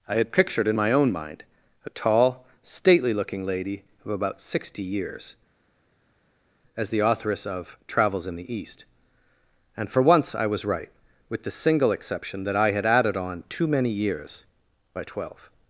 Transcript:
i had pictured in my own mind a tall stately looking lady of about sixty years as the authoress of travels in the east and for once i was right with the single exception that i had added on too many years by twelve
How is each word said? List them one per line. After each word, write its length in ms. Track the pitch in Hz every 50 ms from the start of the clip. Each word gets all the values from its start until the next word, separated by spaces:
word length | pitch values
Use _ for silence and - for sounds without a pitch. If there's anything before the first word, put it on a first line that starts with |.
| _
i 80 | - 104
had 160 | 113 113 -
pictured 360 | - 185 185 - - - 101
in 120 | 107 107
my 160 | 110 104 107
own 200 | 123 143 143 127
mind 300 | 95 82 78 76 78 - - _ _ _ _ _ _ _ _
a 60 | -
tall 560 | _ - - 113 107 113 123 131 127 - _ _ _ _
stately 500 | _ - - - _ 185 180 165 123 123
looking 320 | 107 104 95 - - 95 95
lady 380 | 95 92 92 92 98 101 98 _ _ _ _ _
of 60 | 110
about 300 | 107 92 101 98 - -
sixty 420 | - - - 165 - - - -
years 520 | 95 90 98 101 90 - - - - - - _ _ _ _ _ _ _ _ _ _ _ _ _ _ _ _ _ _ _ _ _ _ _ _ _ _ _ _
as 160 | 113 110 104
the 80 | 117 107
authoress 460 | 104 113 113 - - 107 101 - -
of 300 | 101 92 92 85 - - _ _
travels 400 | - - 120 110 104 95 92 85
in 80 | 92 85
the 160 | 85 87 - 120
east 320 | 104 82 - - - - _ _ _ _ _ _ _ _ _ _ _ _ _ _ _ _ _ _
and 140 | - 107 101
for 120 | - 131
once 340 | 131 151 175 160 131 - -
i 100 | 107 110
was 200 | 104 104 95 -
right 240 | 104 92 82 - - _ _ _ _ _ _ _ _
with 140 | 117 - -
the 80 | 104
single 420 | - - - 160 160 151 135 113 98
exception 500 | - - - 101 82 - - - 95 95
that 120 | 101 98
i 160 | 101 107 107
had 140 | 101 104 95
added 300 | 110 117 127 117 110 92
on 280 | 95 92 92 90 85 -
too 180 | _ - - 170
many 260 | 156 151 135 127 120
years 520 | 107 101 104 101 87 76 73 - - - _ _ _ _ _ _ _ _ _ _
by 120 | _ 87 78
twelve 460 | - - 104 87 78 - - - - _ _ _